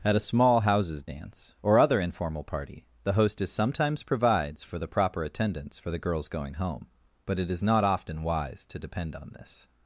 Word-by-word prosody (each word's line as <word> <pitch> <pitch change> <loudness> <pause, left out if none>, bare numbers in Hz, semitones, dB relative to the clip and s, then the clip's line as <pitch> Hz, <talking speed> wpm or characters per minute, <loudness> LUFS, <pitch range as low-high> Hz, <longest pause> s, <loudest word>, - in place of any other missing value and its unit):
At 105 0 +3
a - - +5
small 115 +3 +6
houses 100 -8 +1
dance - - -13
or - - +5
other - - +6
informal 80 -3 -4
party 70 -3 -9 0.2
the 100 - 0
hostess 105 -3 +2
sometimes 145 +7 +1
provides 110 - +1
for 85 - -9
the 80 - -6
proper 90 -1 0
attendance 75 -3 -4
for 85 - -7
the 85 - -4
girls 80 -3 -3
going 70 -4 -7
home 90 -4 -6 0.4
but 95 -1 -2
it 90 -1 -2
is 90 0 -3
not 110 0 +4
often 90 -5 -1
wise 80 -5 -3
to - - -11
depend 80 -4 -8
on - - -14
this. - - -13
90 Hz, 195 wpm, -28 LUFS, 80-105 Hz, 0.4 s, small